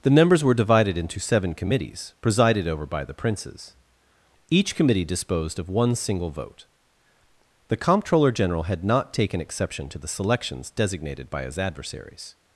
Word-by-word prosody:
The 135 - +4
members 165 +3 +7
were 130 -2 +5
divided 110 -5 +4
into 85 +3 -6
seven 95 -2 0
committees - - -4
presided 115 -4 +3
over 75 -2 -4
by - - -5
the - - -13
princes; 115 -3 -6 0.7
each 190 +4 +3
committee 120 - +3
disposed 85 -2 -3
of - - -8
one 120 +5 +2
single 95 -8 -3
vote; - - -12 1.0
the - - -1
comptroller 170 -6 +4
general 90 -7 -1
had 90 0 -5
not 120 +7 +1
taken 100 -6 -1
exception 80 - -6
to - - -12
the - - -14
selections 65 0 -3
designated 90 -10 -4
by 70 - -6
his 65 +8 -9
adversaries. 90 -8 -8
100 Hz, 160 wpm, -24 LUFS, 85-120 Hz, 1.0 s, members